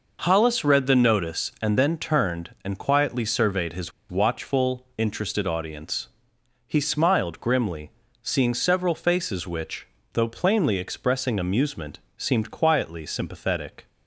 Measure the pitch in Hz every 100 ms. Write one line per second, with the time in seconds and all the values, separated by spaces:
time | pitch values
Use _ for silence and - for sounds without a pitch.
0 | _ - 175 196 240 233 147 139 131 127
1 | 120 107 82 82 - _ 107 107 143 165
2 | - 151 95 85 87 - 98 101 - 143
3 | 147 123 110 - 107 92 85 80 85 _
4 | _ 90 107 - - 135 127 123 _ -
5 | 110 - 101 - 92 82 80 76 78 -
6 | - _ _ _ _ _ _ 151 143 -
7 | 165 175 90 - 117 127 107 78 78 _
8 | _ _ - - 123 117 - 180 180 160
9 | 175 180 - 92 90 82 80 - - _
10 | _ - 113 - 185 220 147 95 92 -
11 | 127 127 - 104 90 101 143 - 76 76
12 | _ _ - 117 107 - 160 151 - 82
13 | 78 - 92 92 101 87 73 - _ _